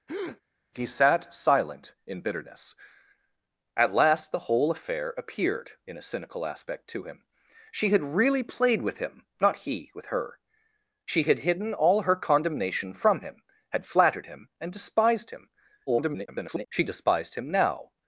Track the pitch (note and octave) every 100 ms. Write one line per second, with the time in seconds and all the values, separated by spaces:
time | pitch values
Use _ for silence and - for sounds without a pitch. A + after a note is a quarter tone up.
0 | _ F4+ F#4 - _ _ _ - A#2+ -
1 | C#3 E3+ - - - C3+ D#2 C#2+ - _
2 | - F#2 G#2 E2+ - - - - - -
3 | _ _ _ _ _ _ _ - A#2 G2+
4 | D#3 D#3 - - - A#2 D3+ D#3+ - D#2
5 | D#2 - - - D#3+ C#2+ - - - E2
6 | - G#2 E2+ F2+ D#2 D2 - E2 - G#2
7 | D#2+ D2+ _ _ _ - - - G#3+ G3
8 | C#3+ D#3+ B3+ C4+ - - B3 G#3+ G#2 -
9 | F2+ - _ _ G3 - - G#2 C#2+ -
10 | - G2+ C2 - _ _ _ _ _ _
11 | - E3 D3 C3 E3 F3 A3 G3+ D#3+ G#3
12 | F3 F#3 - D3 D#3+ D3 F#2+ - F#2+ F#2
13 | G#3+ F3 F2 - _ _ _ - - F3+
14 | E3+ G2+ - D2 G#2+ _ E3+ F3+ - -
15 | A3+ A#3 - - _ _ _ _ - A#2+
16 | D#3 C3+ G2+ - F#2+ A2+ - - C#3+ -
17 | - E2+ E2+ - C3 F#3+ B2 C2 - _